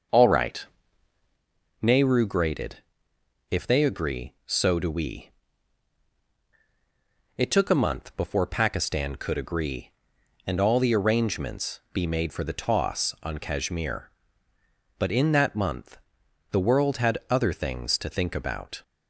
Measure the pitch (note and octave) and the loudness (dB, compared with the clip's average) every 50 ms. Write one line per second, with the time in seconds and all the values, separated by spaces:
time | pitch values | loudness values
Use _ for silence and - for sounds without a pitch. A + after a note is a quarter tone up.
0 | _ _ - A#2+ B2 G#2+ E2+ B1+ A#1+ A1+ - - - - _ _ _ _ _ _ | _ _ 6 6 8 8 6 2 2 -2 -6 -12 -16 -16 _ _ _ _ _ _
1 | _ _ _ _ _ _ _ _ _ _ _ _ _ _ _ _ - A2+ B2 C3+ | _ _ _ _ _ _ _ _ _ _ _ _ _ _ _ _ 2 4 4 4
2 | C#3 C3 C3 A#2+ A#2 G2+ - F2+ E2+ D#2+ D2 - A#1 - - - _ _ _ _ | 4 4 4 4 2 2 2 0 0 0 0 -4 -8 -10 -12 -16 _ _ _ _
3 | _ _ _ _ _ _ _ _ _ _ F#2 F2+ - - A#2+ C#3+ D3+ C3+ F2+ - | _ _ _ _ _ _ _ _ _ _ -4 -4 0 2 2 4 4 2 0 0
4 | E2 D2 C2+ B1 B1 C#2 _ _ _ - - - - F#2+ F2+ E2+ E2 E2+ D2+ E2 | -4 -4 -4 -6 -8 -12 _ _ _ -6 -4 0 2 2 2 2 0 -2 -2 -2
5 | D#2+ B1+ G1+ - - - _ _ _ _ _ _ _ _ _ _ _ _ _ _ | -4 -4 -6 -10 -16 -20 _ _ _ _ _ _ _ _ _ _ _ _ _ _
6 | _ _ _ _ _ _ _ _ _ _ _ _ _ _ _ _ _ _ _ _ | _ _ _ _ _ _ _ _ _ _ _ _ _ _ _ _ _ _ _ _
7 | _ _ _ _ _ _ _ - B2+ - - G3 G3 - F#3 D3+ A2 D#2+ C2 B1 | _ _ _ _ _ _ _ -2 -2 2 2 2 2 4 2 2 2 0 -2 -4
8 | - - _ - F2 - - G2+ F2+ - - - A2+ G#2+ - F2+ - - - D2+ | -8 -12 _ -6 -6 -2 0 -2 0 0 0 0 0 0 0 -2 -4 -2 -2 -2
9 | C#2+ C#2 C2+ - - - D2+ C#2+ C2 - E2+ E2 D#2+ C#2+ C2 A#1+ - _ _ _ | -2 -4 -6 -6 -4 -4 -4 -4 -4 -4 -4 -2 -2 -2 -4 -8 -10 _ _ _
10 | _ _ _ _ _ _ _ _ _ - F#2 F2+ G2 G#2+ A#2 B2+ B2+ A#2+ A2+ G#2 | _ _ _ _ _ _ _ _ _ -4 0 0 2 2 2 2 2 2 2 2
11 | F#2+ A2 A2+ A#2 A#2 A2 - - D2 A#1+ - G2+ - - - - _ _ _ F#2+ | 2 2 2 2 0 -2 -2 -4 -6 -8 -8 -8 -10 -10 -12 -16 _ _ _ -2
12 | F2 E2 E2 D#2+ E2 D#2 - - D#2 D2 D#2 - - - A2+ F#2+ B1 G1+ - - | -2 0 0 -2 -2 -4 -4 -6 -6 -6 -6 -6 -2 0 0 0 0 -2 -4 -4
13 | - - - _ - D#2+ D#2 D#2 - - D2+ C#2 - - F2 E2+ D#2+ C#2+ A1 G1+ | -6 -6 -6 _ -10 -8 -8 -8 -6 -4 -4 -4 -4 -4 -4 -4 -4 -4 -6 -8
14 | - _ _ _ _ _ _ _ _ _ _ _ _ _ _ _ _ _ _ _ | -10 _ _ _ _ _ _ _ _ _ _ _ _ _ _ _ _ _ _ _
15 | F#2+ F#2 F#2+ B2 C#3+ D#3+ D3+ C#3+ C#3+ - - G#2 G2+ E2 C2 A#1+ - - - - | -2 0 2 2 2 2 2 2 2 0 0 -2 -2 -2 -2 -6 -12 -18 -20 -20
16 | _ _ _ _ _ _ _ _ _ _ - G2 F#2 A2 B2+ C#3 C#3+ C#3+ C3 - | _ _ _ _ _ _ _ _ _ _ -2 0 2 4 2 4 2 0 0 0
17 | A#2+ A#2 A2+ - _ _ B2 B2+ B2 F#2+ D#2 - - C#2 B1+ B1 A#1+ A1+ - - | 0 0 0 -2 _ _ 0 2 2 0 0 -2 -4 -4 -4 -6 -4 -4 -4 -4
18 | - D2+ - - F2+ E2+ - D2+ B1+ C2 A1+ G1+ G1+ - - - _ _ _ _ | -4 -6 -2 -2 -2 -2 -4 -4 -6 -6 -6 -6 -10 -14 -16 -18 _ _ _ _
19 | _ | _